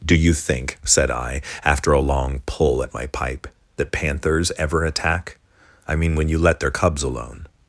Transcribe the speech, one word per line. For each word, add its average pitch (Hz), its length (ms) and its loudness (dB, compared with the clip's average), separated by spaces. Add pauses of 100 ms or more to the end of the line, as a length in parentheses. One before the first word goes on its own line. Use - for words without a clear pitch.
Do 85 120 4
you 82 180 4
think," 67 500 -4
said 67 280 2
I, 62 300 -6 (220)
after 73 280 2
a 71 100 6
long 67 460 0
pull 69 360 2
at 64 120 -8
my 62 140 -8
pipe, 64 400 -6 (300)
that - 140 -4
panthers 80 640 0
ever 80 300 0
attack? 82 520 -4 (500)
I 78 80 -2
mean, 80 200 2
when 78 140 2
you 80 80 2
let 82 220 4
their 73 120 0
cubs 76 340 0
alone." 60 440 -8 (220)